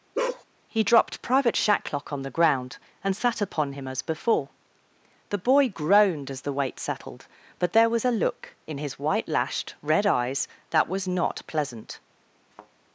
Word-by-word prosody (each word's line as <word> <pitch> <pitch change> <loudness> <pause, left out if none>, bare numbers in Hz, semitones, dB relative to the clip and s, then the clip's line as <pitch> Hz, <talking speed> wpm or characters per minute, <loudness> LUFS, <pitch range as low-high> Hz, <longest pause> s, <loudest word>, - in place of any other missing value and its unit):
He 220 -1 +2
dropped 230 +3 +4
Private 255 -1 +2
Shacklock 150 -9 0
on 140 -1 -3
the 135 - -5
ground 135 -5 +1 0.3
and 195 -1 0
sat 235 -1 0
upon 150 -8 -1
him 140 -1 -8
as 130 -1 -3
before. 160 - 0 0.8
The 205 - -1
boy 265 +6 +4
groaned 175 - +3
as 135 -1 -6
the 145 - -3
weight 135 -1 -2
settled, - - -7 0.3
but 180 -1 -1
there 230 +1 +6
was 230 0 0
a 250 - +3
look 220 -7 -2
in 155 -3 -6
his 145 -2 -5
white 150 +3 0
lashed, - - -2
red 155 +7 +2
eyes 130 -6 +1 0.2
that 155 - +4
was 190 +1 -3
not 180 -1 -1
pleasant. 140 -8 -5
165 Hz, 160 wpm, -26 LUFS, 140-210 Hz, 0.8 s, there